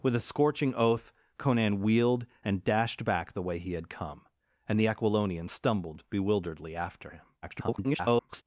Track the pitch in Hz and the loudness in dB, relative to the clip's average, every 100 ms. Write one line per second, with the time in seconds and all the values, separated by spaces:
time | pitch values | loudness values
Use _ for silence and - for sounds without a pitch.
0 | 131 120 - - 147 147 139 113 117 117 | 2 0 -2 2 2 2 -2 2 2 2
1 | - _ _ - 123 120 110 101 107 113 | -4 _ _ -4 0 2 2 2 2 4
2 | 120 123 120 _ 107 98 - 107 117 - | 4 0 -4 _ -2 0 2 2 0 -2
3 | 107 92 87 101 90 87 87 85 82 - | -2 -2 -2 -6 -4 -4 -4 -6 -8 -10
4 | - - _ _ _ _ - 107 110 110 | -10 -10 _ _ _ _ -2 2 2 2
5 | 110 107 104 85 85 - 117 107 82 80 | 2 2 0 -2 -6 -4 -2 -2 -4 -12
6 | _ 98 98 104 85 78 80 82 87 - | _ -2 2 0 0 -8 -10 -6 -6 -8
7 | - - _ _ - - - - 135 - | -18 -18 _ _ -12 -6 -4 -2 -2 0
8 | 90 120 _ - | 4 2 _ -12